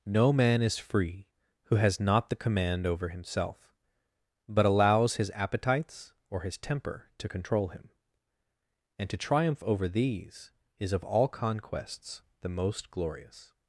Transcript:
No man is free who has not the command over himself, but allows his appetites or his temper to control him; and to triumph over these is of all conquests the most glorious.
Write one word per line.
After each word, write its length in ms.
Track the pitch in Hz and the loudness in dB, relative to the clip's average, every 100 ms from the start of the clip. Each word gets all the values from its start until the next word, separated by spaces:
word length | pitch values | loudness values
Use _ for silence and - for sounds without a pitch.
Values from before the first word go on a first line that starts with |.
No 280 | 104 107 123 | 0 4 4
man 280 | 143 120 120 | 6 4 4
is 160 | 113 - | 2 -2
free 520 | - 104 85 92 - _ _ _ | -2 0 0 -6 -18 _ _ _
who 120 | _ | _
has 240 | 107 104 92 | 4 4 2
not 300 | 98 107 - | 2 2 2
the 60 | |
command 500 | - 117 101 90 90 90 | -4 0 0 0 0 -2
over 220 | 87 87 | -2 -4
himself, 640 | 90 90 101 90 - _ _ _ _ _ _ _ _ - | -8 -6 -4 -4 -8 _ _ _ _ _ _ _ _ -2
but 180 | 104 | 2
allows 500 | 101 98 101 107 117 | 4 6 6 6 4
his 140 | - 98 | 0 -4
appetites 840 | 101 98 - 131 135 - - - _ _ | -4 -4 -2 0 0 -2 -14 -20 _ _
or 120 | 95 | -8
his 160 | 95 - | -8 -10
temper 540 | - 143 - - - _ | -6 -4 -4 -10 -16 _
to 120 | 107 | -8
control 400 | 95 - 110 95 | -8 -2 -2 -2
him; 220 | - - _ _ _ _ _ _ _ _ _ _ - | -8 -20 _ _ _ _ _ _ _ _ _ _ -12
and 120 | 101 | -10
to 80 | 98 | -8
triumph 460 | - 147 165 143 | 0 2 2 -2
over 240 | 95 104 92 | -2 0 0
these 640 | 95 131 101 87 - - _ _ _ | 0 -2 -4 -10 -20 -20 _ _ _
is 140 | 98 | -4
of 120 | 92 | -4
all 240 | - 107 135 | 0 0 0
conquests 960 | - 113 110 - 78 - - - - _ _ | 0 -6 -6 -8 -10 -10 -16 -16 -18 _ _
the 60 | 90 | -8
most 420 | 90 95 - - | -4 -4 -4 -10
glorious. 600 | 92 82 - - - - _ | -6 -6 -8 -18 -20 -20 _